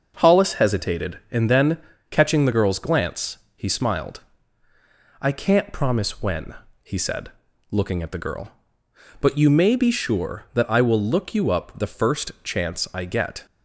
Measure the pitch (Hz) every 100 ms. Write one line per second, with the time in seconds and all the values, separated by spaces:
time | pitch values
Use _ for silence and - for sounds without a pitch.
0 | _ - - 190 190 - 107 95 - 85
1 | 87 - _ 120 113 127 147 165 - _
2 | _ - 151 151 135 113 104 95 - 160
3 | 87 - - - _ _ 98 - 123 85
4 | 57 - _ _ _ _ _ _ _ _
5 | _ _ 139 143 - 196 - - 135 120
6 | 101 - 101 80 - - - _ _ 95
7 | - - - _ _ _ _ 104 101 90
8 | 82 85 80 - 101 _ _ _ _ _
9 | - - 139 135 147 147 190 254 240 233
10 | - 101 85 - - 120 117 117 123 113
11 | 104 170 202 214 151 87 - - 101 -
12 | 113 147 - - - - 87 85 - 92
13 | 90 117 90 - - _